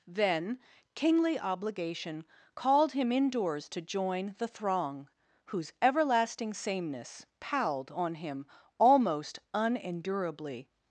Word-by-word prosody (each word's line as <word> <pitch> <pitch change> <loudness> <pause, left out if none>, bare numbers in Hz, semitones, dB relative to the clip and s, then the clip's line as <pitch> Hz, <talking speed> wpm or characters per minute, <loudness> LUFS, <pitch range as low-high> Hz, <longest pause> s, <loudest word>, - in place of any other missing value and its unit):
Then, 185 +3 0 0.4
kingly 325 -1 +3
obligation 175 -5 -5 0.3
called 280 +3 +5
him 265 -3 +1
indoors 235 - 0
to 180 - -6
join 190 +2 -3
the 235 - -2
throng 180 -11 -3 0.4
whose 170 -7 -6
everlasting 240 -5 +3
sameness 175 - -6
palled 150 - -2
on 170 -2 -3
him 145 -4 -8 0.3
almost 230 - +6 0.2
unendurably. 175 - -3
190 Hz, 100 wpm, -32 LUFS, 165-240 Hz, 0.4 s, almost